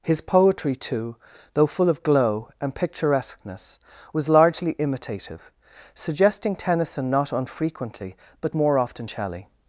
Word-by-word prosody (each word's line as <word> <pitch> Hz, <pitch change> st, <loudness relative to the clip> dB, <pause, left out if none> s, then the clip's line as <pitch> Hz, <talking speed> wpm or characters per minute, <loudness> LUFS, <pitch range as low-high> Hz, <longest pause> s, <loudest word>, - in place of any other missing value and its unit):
His 160 Hz, -1 st, +3 dB
poetry, 185 Hz, -7 st, +3 dB
too, 115 Hz, -2 st, -4 dB, 0.4 s
though 150 Hz, +1 st, +5 dB
full 180 Hz, +4 st, +1 dB
of 165 Hz, -5 st, +1 dB
glow 115 Hz, -7 st, +2 dB
and 140 Hz, -1 st, -4 dB
picturesqueness, 140 Hz, -, -2 dB, 0.4 s
was 155 Hz, -1 st, -1 dB
largely 160 Hz, +1 st, +6 dB
imitative, 125 Hz, -, -6 dB, 0.4 s
suggesting 200 Hz, +5 st, +2 dB
Tennyson 165 Hz, -8 st, -1 dB
not 140 Hz, +2 st, +1 dB
unfrequently, 125 Hz, -, -5 dB, 0.2 s
but 160 Hz, 0 st, -4 dB
more 150 Hz, -2 st, +3 dB
often 120 Hz, -2 st, -2 dB
Shelley. 100 Hz, -4 st, -7 dB
145 Hz, 125 wpm, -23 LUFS, 120-160 Hz, 0.4 s, largely